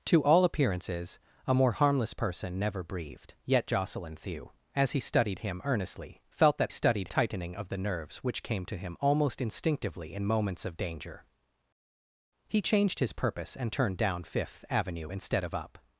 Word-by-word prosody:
To 165 -5 +6
all 165 +5 +8
appearances 90 - 0 0.3
a 130 - +4
more 130 -2 +5
harmless 140 -5 +3
person 90 -5 -3
never 100 -2 -2
breathed, 80 -7 -9
yet - - +3
Jocelyn 85 -4 -2
Thew, - - -9 0.2
as 140 -1 +4
he 140 - +1
studied 110 -5 +2
him 90 -5 -5
earnestly, 120 -10 -2
felt - - +5
that - - +1
studied 100 -5 +2
tightening 90 -6 0
of 100 -1 -7
the 95 - -5
nerves 90 -6 -4
which 125 -2 -2
came 100 -6 -3
to 105 - -5
him 90 -1 -8
almost 145 -1 +2
instinctively 110 - -2
in 100 0 -4
moments 105 -3 0
of 85 - -6
danger. 80 -4 -7 1.2
He 215 - +1
changed 205 -1 +3
his 130 - +2
purpose - - -2
and 120 -4 -4
turned 110 -9 +1
down 90 -5 0
Fifth - - -5
Avenue 85 -1 -2
instead 95 0 0
of - - -6
up. - - -7
100 Hz, 175 wpm, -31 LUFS, 90-130 Hz, 1.2 s, all